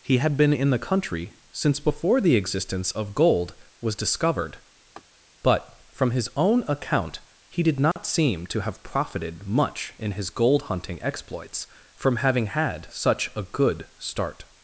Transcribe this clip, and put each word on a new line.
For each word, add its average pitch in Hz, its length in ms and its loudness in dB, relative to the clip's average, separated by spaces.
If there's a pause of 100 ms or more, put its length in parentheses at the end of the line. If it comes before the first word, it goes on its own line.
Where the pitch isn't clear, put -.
He 131 160 2
had 147 180 2
been 147 160 4
in 139 200 2
the 123 80 2
country 131 580 -2 (140)
since - 280 0
before 196 400 0
the 180 160 4
existence 95 560 -2
of 101 240 -6
gold 110 380 2 (280)
was 110 140 -2
discovered; 107 640 -2 (840)
but - 480 0
from 127 200 2
his 120 260 -2
own 214 320 4
account 117 500 -2 (300)
he 175 160 -2
did 143 160 2
not 156 260 0
seem 95 400 0
to 107 140 -2
have 104 240 -8
profited 92 600 -4
much 110 540 0
in 107 140 -4
his 95 180 -6
gold 123 320 4
hunting 90 400 -6
exploits - 640 -8 (300)
from 127 200 2
having 123 300 2
had 101 460 -4
such - 420 0
a 107 80 -4
good 95 460 0 (100)
start. - 460 -6 (180)